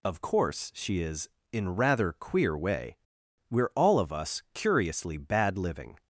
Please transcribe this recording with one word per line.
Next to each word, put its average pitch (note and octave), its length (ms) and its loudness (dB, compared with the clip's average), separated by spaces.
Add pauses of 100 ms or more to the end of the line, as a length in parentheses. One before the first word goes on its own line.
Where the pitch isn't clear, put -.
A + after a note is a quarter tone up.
Of F#2 200 -4
course B2+ 520 0
she F#2+ 280 -2
is D#2+ 280 -4 (220)
in F#2+ 240 -2
rather A#2 380 2
queer G#2 440 0
way. D2 400 -4 (540)
We're A#2+ 240 2
all E3+ 240 6
of D#2 140 0
us D#2 280 -6 (120)
curiously F2+ 640 0
bad G2+ 400 0
living. D#2+ 420 -6 (200)